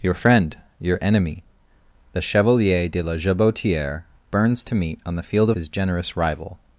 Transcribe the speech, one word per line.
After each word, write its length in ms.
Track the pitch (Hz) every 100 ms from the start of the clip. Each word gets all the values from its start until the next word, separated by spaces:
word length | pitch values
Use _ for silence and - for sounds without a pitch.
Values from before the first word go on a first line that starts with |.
Your 120 | 92
friend, 420 | 87 - 110 80 - - _
your 180 | 87 87
enemy, 440 | 98 107 85 90 _ _ _ _ _ _ _
the 80 | 90
Chevalier 680 | - 104 107 123 101 90 87
de 140 | 90
la 140 | 82 82
Jabotiere, 840 | 90 92 110 110 113 80 71 78 - _ _
burns 320 | 101 110 123
to 100 | -
meet 260 | 110 82 80
on 100 | -
the 60 | 85
field 300 | - 104 110
his 180 | 101 80
generous 480 | 98 95 87 87 -
rival. 420 | 82 78 82 - _